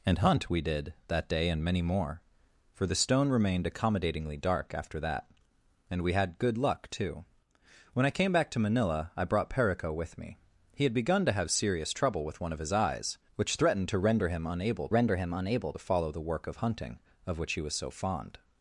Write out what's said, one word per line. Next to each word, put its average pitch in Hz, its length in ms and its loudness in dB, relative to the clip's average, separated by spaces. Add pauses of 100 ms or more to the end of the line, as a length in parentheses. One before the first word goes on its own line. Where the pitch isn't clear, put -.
"And 90 140 4
hunt 90 300 2
we 85 120 0
did, 76 320 -2 (160)
that 80 200 -2
day, 82 200 2
and 80 140 0
many 87 200 2
more 85 380 -2 (520)
for 95 140 -2
the 85 80 0
stone 135 340 4
remained 98 380 4
accommodatingly 82 720 0
dark 82 360 -2
after 80 260 -6
that 76 300 -4 (640)
and 90 100 -2
we 87 120 2
had 95 260 0
good 120 180 0
luck, 123 320 -2
too. 87 360 -4 (680)
"When 127 120 2
I 139 120 -2
came 190 140 2
back 170 200 2
to - 80 -2
Manila 104 560 2
I 90 100 0
brought 101 260 0
Perico 92 420 0
with 80 240 -6
me. 80 200 -12 (360)
He 143 120 0
had 123 80 2
begun 165 340 2
to 120 60 2
have 98 180 0
serious 90 420 0
trouble 98 320 0
with 76 160 -8
one 85 120 -4
of 78 40 -6
his 78 160 -4
eyes, 82 460 0 (160)
which - 220 0
threatened 101 320 2
to 101 100 0
render 101 300 4
him 82 180 -2
unable 87 420 -2
render 110 280 4
him 87 160 -2
unable 92 400 -2
to - 80 -10
follow 85 320 0
the 78 140 -6
work 80 240 -4
of 76 80 -10
hunting 80 420 -4 (300)
of 82 100 -4
which 80 140 -4
he - 80 -4
was 76 160 -6
so 67 160 -6
fond. 82 480 -6 (220)